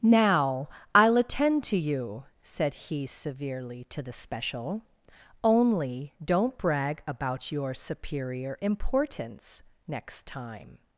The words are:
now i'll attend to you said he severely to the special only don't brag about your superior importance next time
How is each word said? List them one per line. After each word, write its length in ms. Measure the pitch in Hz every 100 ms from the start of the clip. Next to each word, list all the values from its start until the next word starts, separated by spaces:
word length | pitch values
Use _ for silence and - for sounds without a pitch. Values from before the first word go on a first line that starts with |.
now 640 | 226 226 214 170 135 131 147 - -
i'll 200 | 208 220 240
attend 460 | 240 - 294 302
to 120 | - 185
you 460 | 151 139 117 107 - _
said 320 | - - 147
he 320 | - - 147
severely 800 | 139 - 151 131 139 131 123 123 123
to 120 | -
the 120 | 127
special 680 | - - 113 - 123 120 214 _ _ _ - - -
only 720 | 226 226 240 202 135 123 143 _
don't 340 | 156 180 247 -
brag 460 | 180 147 139 151
about 460 | - 135 135 131 -
your 220 | 147 135
superior 840 | 127 - 156 - 143 127 127 131 -
importance 1000 | 202 208 - 262 294 - 117 110 - - - _ -
next 360 | 135 - -
time 520 | - - 120 113 123 117 _